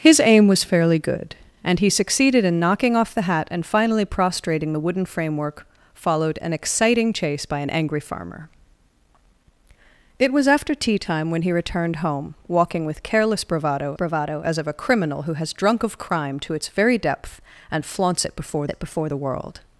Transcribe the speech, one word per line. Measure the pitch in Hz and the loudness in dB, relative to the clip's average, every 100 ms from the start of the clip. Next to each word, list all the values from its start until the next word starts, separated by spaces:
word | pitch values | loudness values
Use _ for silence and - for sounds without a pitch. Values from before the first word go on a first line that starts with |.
His | 311 311 | 8 8
aim | - 220 208 | 8 8 8
was | 185 | 4
fairly | - 175 165 165 | 2 2 4 2
good, | 147 127 - - - _ | 0 -6 -8 -18 -20 _
and | - 175 | -2 2
he | 196 | 2
succeeded | - 190 - 269 247 | 2 -2 2 4 4
in | 185 170 | 2 2
knocking | 170 202 247 | 2 2 2
off | 233 220 | 2 0
the | - 180 | -2 0
hat | 165 - | -2 -2
and | 175 | -6
finally | 160 214 226 220 | 0 0 2 0
prostrating | 196 - 185 - - 160 156 | -2 0 0 -2 -2 -2 -2
the | 151 | -2
wooden | 160 180 | -2 -2
framework. | 185 - 160 151 147 - - _ _ | -4 -4 -4 -2 -4 -8 -20 _ _
Followed | - 185 156 156 156 | -6 -2 0 0 -2
an | - | -6
exciting | 160 - - 226 233 226 | -6 -4 0 2 2 0
chase | 208 156 147 | -2 -4 -4
by | - 143 | -6 -6
an | 143 | -4
angry | 160 151 151 | -2 -2 -4
farmer. | - 87 87 - 156 _ _ _ _ _ _ _ _ _ _ _ _ _ _ _ _ _ | -6 -10 -10 -16 -20 _ _ _ _ _ _ _ _ _ _ _ _ _ _ _ _ _
It | 254 | 2
was | 277 277 | 4 4
after | 294 - | 4 2
tea | 285 - 202 | -2 0 0
time | - 160 160 | 0 -2 0
when | 165 | 0
he | 175 | 0
returned | 170 - 180 170 160 | 0 -2 -2 -2 -2
home, | 165 143 160 - - | -2 -4 -6 -14 -2
walking | 175 170 175 156 | 2 2 0 -6
with | 156 | -8
careless | - 220 220 208 | -2 0 2 0
bravado | - 165 151 139 143 | -2 -2 -2 -2 -6
bravado | 143 170 160 147 151 | -4 -4 -2 -4 -4
as | 160 160 | -2 -2
of | 151 | -4
a | - | -6
criminal | - 240 160 143 | 0 0 0 -4
who | 147 | -6
has | 151 160 | -6 -6
drunk | - 202 233 | 0 0 2
of | 220 - | -2 -6
crime | - 170 139 139 | -4 -2 -2 -6
to | - | -6
its | 156 - | -8 -4
very | - 220 233 | 0 2 2
depth | 156 139 - - - - - | 0 -2 -8 -18 -20 -20 -6
and | 156 | -6
flaunts | - - 180 175 | -6 -2 0 0
it | - | -4
before | - 151 156 147 | -8 -6 -4 -4
it | - | -8
before | 160 - 156 | -8 -4 -4
the | 139 | -4
world. | 139 127 - - _ | -4 -6 -8 -16 _